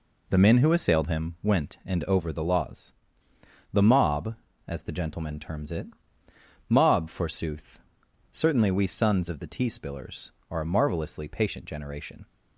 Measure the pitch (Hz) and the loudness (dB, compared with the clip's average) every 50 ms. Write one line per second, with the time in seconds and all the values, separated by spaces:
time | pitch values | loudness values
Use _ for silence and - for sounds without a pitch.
0 | _ _ _ _ _ _ 98 92 95 107 117 123 127 156 165 165 - - 82 80 | _ _ _ _ _ _ 4 6 8 8 8 6 6 4 4 2 4 4 4 2
1 | 80 80 82 78 80 85 85 _ - 104 104 87 73 - - - _ - 92 87 | 2 0 -2 -2 -2 -4 -6 _ 0 0 2 2 0 -4 -10 -16 _ -4 -2 -2
2 | 73 - 95 92 82 82 73 80 80 85 90 87 78 - - - - - _ _ | 0 0 0 0 0 -2 -4 -2 0 0 0 0 0 -2 -8 -12 -12 -14 _ _
3 | _ _ _ _ _ _ _ _ - - - - _ _ - 104 98 107 123 139 | _ _ _ _ _ _ _ _ -20 -20 -20 -20 _ _ 2 4 6 6 6 6
4 | 113 78 73 76 82 107 113 _ _ _ _ _ _ - 85 80 - - 78 87 | 4 2 0 -2 -4 -6 -10 _ _ _ _ _ _ -8 -8 -8 -6 -6 -4 -4
5 | 85 78 - 82 80 76 78 76 - - 82 76 76 - 85 87 147 233 - _ | -4 -4 -4 -6 -6 -6 -6 -8 -8 -8 -8 -8 -6 -6 -6 -6 -8 -8 -16 _
6 | _ _ _ _ _ - _ _ - - _ _ _ _ 113 127 160 156 123 90 | _ _ _ _ _ -20 _ _ -20 -20 _ _ _ _ 2 4 6 4 4 2
7 | 80 78 - - 87 80 - - 85 80 76 76 _ - - - _ _ _ _ | 0 -4 -4 -4 -4 -4 -2 -4 -4 -6 -6 -8 _ -20 -20 -20 _ _ _ _
8 | _ _ _ _ _ _ - - - 165 151 127 110 98 92 98 98 92 - - | _ _ _ _ _ _ -4 0 0 2 4 4 2 4 2 2 0 0 0 2
9 | 113 107 101 92 87 - 82 73 85 78 - - 127 117 - - - 71 69 67 | 2 2 2 0 0 -2 -6 -8 -8 -12 -4 -4 -2 -2 -2 -4 -6 -8 -8 -8
10 | 64 - - - - - _ _ _ _ 90 82 78 82 90 107 139 139 95 82 | -10 -12 -14 -14 -16 -16 _ _ _ _ -6 -4 -2 0 0 2 2 2 0 -2
11 | 78 - - - 76 76 - - 110 104 - 73 71 - 78 73 73 73 73 73 | -2 -4 -6 -8 -8 -8 -2 -2 -2 -2 -2 -8 -10 -8 -8 -8 -8 -8 -8 -10
12 | - - - - - _ _ _ _ _ _ | -10 -12 -16 -18 -20 _ _ _ _ _ _